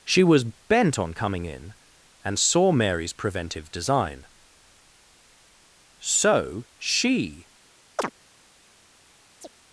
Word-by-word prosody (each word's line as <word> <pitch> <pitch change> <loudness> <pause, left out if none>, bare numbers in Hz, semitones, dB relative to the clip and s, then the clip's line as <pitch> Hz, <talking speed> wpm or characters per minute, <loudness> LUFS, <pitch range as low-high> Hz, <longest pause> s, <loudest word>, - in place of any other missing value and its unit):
She 185 - +5
was 160 -7 +6
bent 155 - +1
on 90 -5 -4
coming 95 -1 -5
in, 85 +5 -13 0.5
and 100 +1 -3
saw 185 +2 +5
Mary's 95 - 0
preventive 80 -2 -7
design. 90 - -2 1.7
So 110 +6 +2
she 255 +2 0
105 Hz, 80 wpm, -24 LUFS, -, 1.7 s, was